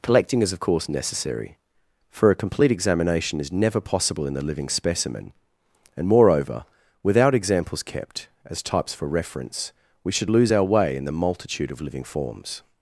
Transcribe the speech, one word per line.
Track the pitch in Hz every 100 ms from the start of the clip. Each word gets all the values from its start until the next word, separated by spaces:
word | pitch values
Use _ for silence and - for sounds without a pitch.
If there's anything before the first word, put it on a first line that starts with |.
Collecting | - 120 98 123
is | 98
of | 92
course | - 82 -
necessary, | 73 - - - 57 52 - _ _ _ _ _
for | - 107
a |
complete | 95 101 - 143
examination | 95 101 85 85 85 - 78
is | 71
never | 90 110 107
possible | - 92 - -
in | 71
the | 69
living | 73 73 69
specimen, | - 85 85 - 55 50 _ _ _ _ _ _
and | - 90
moreover | 117 107 76 67 58 - _ _ _
without | 98 107 135
examples | 127 92 92 85 -
kept | - - - - - _
as | - 85
types | - 92 -
for | - 73
reference | 82 82 - 62 - - _ _ _
we | 90
should | - 104
lose | 113 117
our | 107
way | 95 107 82 67
in | 71
the | 80
multitude | 87 90 - - 64
of | 65
living | 73 67
forms. | 65 76 64 50 - - _ _